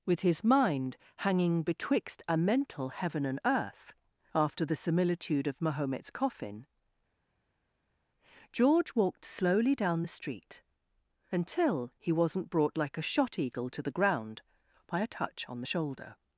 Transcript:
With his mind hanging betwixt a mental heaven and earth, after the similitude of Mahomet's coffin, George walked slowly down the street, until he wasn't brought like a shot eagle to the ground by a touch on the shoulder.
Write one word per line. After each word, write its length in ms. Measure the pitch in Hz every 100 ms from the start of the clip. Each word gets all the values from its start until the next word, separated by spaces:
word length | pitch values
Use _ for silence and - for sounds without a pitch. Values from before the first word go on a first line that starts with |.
With 160 | - 175
his 220 | 175 165
mind 540 | 220 269 233 139 131 - - -
hanging 460 | 196 185 175 170
betwixt 600 | 160 165 - 277 - - -
a 80 |
mental 540 | 160 175 254 277 - 131
heaven 360 | - 175 151
and 140 | 139 135
earth, 480 | 247 262 104 - - - _ _ _
after 320 | 160 151 -
the 100 | 156
similitude 720 | 160 - 165 180 175 - 147 139
of 140 | 135
Mahomet's 480 | 160 139 139 135 -
coffin, 560 | - 262 - 107 104 135 _ _ _ _ _ _ _ _ _ _ _ _ _ _ _ _ - -
George 420 | - 254 330 339
walked 300 | 233 190 -
slowly 500 | - - 180 196 233
down 280 | 277 190 165
the 80 | 165
street, 540 | - - 110 _ - _ _ _ _ _ _ _
until 600 | 180 170 - 330 156 120 _
he 140 | -
wasn't 380 | 160 165 190 170
brought 260 | 165 147 -
like 220 | 147 -
a 40 |
shot 360 | 156 - 254 -
eagle 320 | 131 - 123
to 120 | -
the 100 | 143
ground 500 | 165 202 147 110 110 _ _ _ _ _
by 140 | 175
a 80 | 220
touch 380 | - - - -
on 140 | 123
the 60 |
shoulder. 520 | 123 175 151 135 - - _